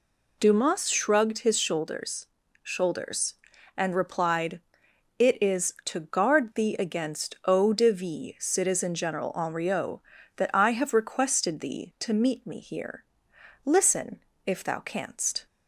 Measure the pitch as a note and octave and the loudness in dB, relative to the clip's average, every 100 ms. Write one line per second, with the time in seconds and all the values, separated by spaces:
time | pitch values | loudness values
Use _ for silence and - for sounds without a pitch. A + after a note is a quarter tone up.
0 | _ _ _ _ G#3+ G#3 C#4 G4 - - | _ _ _ _ 4 6 4 0 -2 -4
1 | - G#3 A3 A3 A#3 G#3+ - D#3+ D#3+ - | 0 2 2 0 0 0 0 -2 -4 -8
2 | - - - _ _ _ - - F#3 - | -8 -10 -14 _ _ _ -12 -2 0 0
3 | - - - - _ - - - F#3+ F3+ | -6 -6 -6 -8 _ -20 -14 -4 0 0
4 | F3+ - E3+ E3 E3 E3+ _ _ _ _ | -2 0 0 0 -2 -8 _ _ _ _
5 | _ _ B3 - G3 F#3 - - - F3+ | _ _ 2 4 0 0 -4 -6 -8 -8
6 | D#3+ F#3 A3 D4+ A3+ - G#3+ - F3+ E3+ | -4 0 4 4 2 -2 -2 0 -4 -4
7 | D#3 D3+ - - - F#3 G#3 G#3+ A#3 F#3 | -6 -6 -10 -4 2 4 4 6 4 4
8 | F#3 D3+ - - - - F#3+ F#3 F3+ E3+ | -6 -6 -10 -10 -4 -2 0 0 -2 -2
9 | E3+ D#3 - - E3 D#3+ E3+ F#3+ C3 - | -4 -4 -6 -4 -4 -2 -2 -2 -2 -8
10 | _ - - - F#3+ G3 G#3+ A3+ C#4 A3 | _ -20 -20 -6 0 4 2 2 2 0
11 | A3 - C4 - - D#3 C#3 - - _ | 0 -2 0 0 -2 -4 -6 -8 -10 _
12 | - G#3+ B3 A#3+ - - - D#3+ - - | -2 2 2 0 -10 -12 -10 -10 -8 -14
13 | _ _ _ _ - _ - F4 - D#3 | _ _ _ _ -20 _ 2 4 4 0
14 | - - _ _ - F#3 - - - F#3+ | -6 -14 _ _ -4 -4 -4 -6 -6 -8
15 | - - - - - _ | -10 -4 -4 -4 -12 _